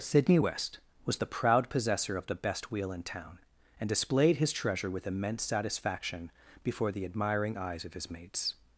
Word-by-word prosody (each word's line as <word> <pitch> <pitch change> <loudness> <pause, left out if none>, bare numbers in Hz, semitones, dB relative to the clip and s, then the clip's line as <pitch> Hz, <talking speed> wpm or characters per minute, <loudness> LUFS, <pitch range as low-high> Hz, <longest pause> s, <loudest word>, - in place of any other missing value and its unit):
Sidney 165 +4 +6
West 155 - +1 0.3
was - - +1
the - - -2
proud 120 +1 +4
possessor 115 -8 +1
of - - -6
the - - -2
best - - -4
wheel 100 -3 -3
in 90 -2 -8
town, 90 -1 -10 0.4
and 110 - -3
displayed 140 +9 +5
his 155 +1 +3
treasure 100 -8 -1
with 95 +1 -6
immense 100 +3 -2
satisfaction 95 -5 -2 0.3
before 110 -2 -1
the 100 -2 -5
admiring 105 +2 -1
eyes 90 -3 -5
of 90 - -12
his 90 0 -7
mates. 85 +2 -3
105 Hz, 180 wpm, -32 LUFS, 90-115 Hz, 0.4 s, Sidney